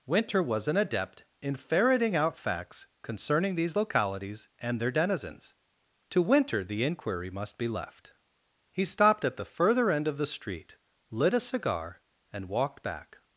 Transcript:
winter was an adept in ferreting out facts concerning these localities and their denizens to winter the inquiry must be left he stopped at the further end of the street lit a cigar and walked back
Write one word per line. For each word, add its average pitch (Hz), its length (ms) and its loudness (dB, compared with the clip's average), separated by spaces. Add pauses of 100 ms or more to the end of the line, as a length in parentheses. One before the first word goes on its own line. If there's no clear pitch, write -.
winter 196 360 2
was 113 260 0
an 156 100 2
adept 117 480 -2 (160)
in 139 140 -2
ferreting 220 600 2
out 156 200 2
facts - 520 -6 (140)
concerning 160 540 0
these 165 220 0
localities 104 720 -2 (120)
and 120 200 -2
their 123 120 0
denizens 156 640 -2 (540)
to 180 120 4
winter 214 420 2
the 104 200 -2
inquiry 98 460 -2
must 98 280 -6
be 117 100 -2
left - 460 -8 (580)
he 190 120 -2
stopped 208 400 4
at 131 120 0
the 98 100 -8
further 226 440 2
end 151 160 2
of 143 120 -2
the 147 80 0
street - 520 -8 (320)
lit 139 240 2
a 240 60 2
cigar 90 600 -2 (300)
and 95 160 -8
walked 117 360 -2
back 80 340 -8 (180)